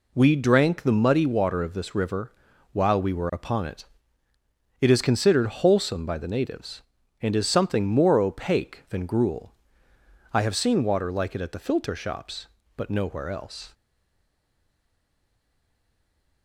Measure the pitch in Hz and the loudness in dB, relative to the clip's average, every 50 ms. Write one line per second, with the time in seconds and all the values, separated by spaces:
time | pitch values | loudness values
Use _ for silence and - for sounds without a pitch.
0 | _ _ _ 123 131 147 156 143 120 123 123 131 143 160 175 - - 135 110 107 | _ _ _ 4 4 6 4 4 4 4 6 6 6 4 0 0 0 2 2 4
1 | 113 127 143 160 160 139 117 110 98 92 90 90 85 82 90 95 87 - - 104 | 4 4 4 4 2 0 0 0 0 0 0 -2 -4 -4 -6 -8 -8 -4 -2 -2
2 | 92 90 98 95 110 - _ _ _ _ _ _ _ _ _ 104 95 101 104 98 | -2 -2 -2 -6 -6 -8 _ _ _ _ _ _ _ _ _ 0 2 2 2 2
3 | 92 98 92 85 87 85 85 - - - 117 113 90 73 - - - _ _ _ | 0 -2 -2 -2 -4 -4 -4 -6 -4 -4 -2 -2 -2 -6 -8 -12 -20 _ _ _
4 | _ _ _ _ _ _ _ _ _ _ _ _ _ _ _ _ - 123 127 120 | _ _ _ _ _ _ _ _ _ _ _ _ _ _ _ _ 4 4 4 4
5 | - - 120 - - - 156 135 117 110 - - - 180 202 202 - - - 85 | 4 0 0 4 4 4 4 4 2 0 -4 2 4 4 4 4 0 -4 -6 -6
6 | 82 82 85 80 85 85 101 127 131 - - - - - - - _ _ _ _ | -6 -6 -6 -6 -6 -6 -4 -4 -4 -6 -8 -14 -16 -18 -20 -20 _ _ _ _
7 | _ _ _ _ - 110 104 107 101 - - 175 190 185 - 113 98 98 107 131 | _ _ _ _ -4 0 0 0 0 2 2 2 2 2 0 -2 0 2 2 4
8 | 165 185 160 113 98 98 - - - - 180 113 - - - - _ _ - 92 | 4 4 4 4 2 0 -2 -6 -4 -2 -2 -2 -2 -6 -16 -20 _ _ -6 -6
9 | 90 87 113 117 120 95 78 58 - - _ _ _ _ _ _ _ _ _ _ | -6 -2 0 0 0 0 -2 -6 -12 -16 _ _ _ _ _ _ _ _ _ _
10 | _ _ - _ _ _ - 110 107 110 98 - - 240 247 185 120 104 101 95 | _ _ -20 _ _ _ -2 -2 0 0 -4 -2 -2 0 0 2 2 0 0 -2
11 | 95 90 90 98 92 90 - 95 90 82 - 90 - - 294 339 - - 85 - | -2 -4 -4 -4 -4 -4 -4 -8 -8 -8 -10 -10 -4 -2 -2 -2 -2 -6 -10 -8
12 | - 92 71 - - - - - - _ _ _ _ _ _ - - - 101 101 | -8 -10 -10 -10 -12 -14 -16 -16 -16 _ _ _ _ _ _ -10 -8 -4 -4 -4
13 | 98 85 - 80 69 85 98 - - - - - - - _ _ _ _ _ _ | -4 -4 -6 -8 -8 -8 -8 -10 -12 -14 -16 -18 -18 -18 _ _ _ _ _ _
14 | _ _ _ _ _ _ _ _ _ _ _ _ _ _ _ _ _ _ _ _ | _ _ _ _ _ _ _ _ _ _ _ _ _ _ _ _ _ _ _ _
15 | _ _ _ _ _ _ _ _ _ _ _ _ _ _ _ _ _ _ _ _ | _ _ _ _ _ _ _ _ _ _ _ _ _ _ _ _ _ _ _ _
16 | _ _ _ _ _ _ _ _ | _ _ _ _ _ _ _ _